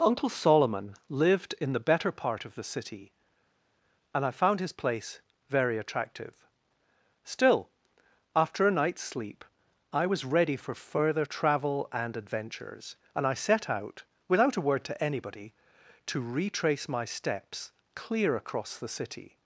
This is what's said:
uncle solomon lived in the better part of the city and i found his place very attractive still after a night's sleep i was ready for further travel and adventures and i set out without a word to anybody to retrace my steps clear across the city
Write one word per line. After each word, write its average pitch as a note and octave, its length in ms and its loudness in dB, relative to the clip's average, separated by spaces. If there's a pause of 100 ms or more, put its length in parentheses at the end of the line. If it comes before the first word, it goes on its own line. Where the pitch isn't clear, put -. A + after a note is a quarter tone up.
uncle A#3 260 4
solomon A2+ 640 4 (160)
lived E3+ 520 2
in C3+ 120 0
the B2 60 0
better D#3 320 2
part - 360 -4
of A2+ 100 -16
the A2 80 -8
city G#2 480 -10 (1040)
and C#3 100 0
i C3 60 0
found F#3 300 2
his F#3 100 -4
place - 480 -4 (300)
very B2+ 280 2
attractive - 580 -8 (920)
still A3 420 4 (640)
after D#3+ 320 2
a G3+ 60 6
night's F3 320 0
sleep - 400 -8 (500)
i D#3 140 2
was F#3 220 -2
ready D#3 280 4
for B2+ 200 -6
further D3+ 500 0
travel C#3+ 680 0
and A#2 240 -4
adventures G#2+ 800 -8 (180)
and C#3 100 0
i C3+ 100 2
set - 340 0
out G#2 340 -6 (240)
without A3+ 300 4
a F#3+ 40 -2
word C#3 240 2
to - 200 -4
anybody A2 480 -6 (540)
to - 120 -6
retrace D3 680 -2
my A#2+ 160 -4
steps - 680 -6 (240)
clear G#3 400 0
across - 400 -6
the A#2 140 -10
city - 420 -10 (140)